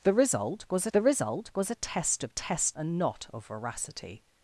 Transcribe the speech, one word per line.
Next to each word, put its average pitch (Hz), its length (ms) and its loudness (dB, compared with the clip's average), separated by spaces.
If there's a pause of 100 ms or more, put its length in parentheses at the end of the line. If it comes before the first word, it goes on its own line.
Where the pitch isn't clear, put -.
The 196 100 6
result 196 560 2
was 185 220 0
the 208 100 6
result 208 520 2
was 196 180 -2
a 240 40 -4
test - 500 -2
of 120 100 -10
test - 480 -2
and 160 220 -2
not 160 340 -2
of 113 140 -10
veracity. 110 800 -8 (200)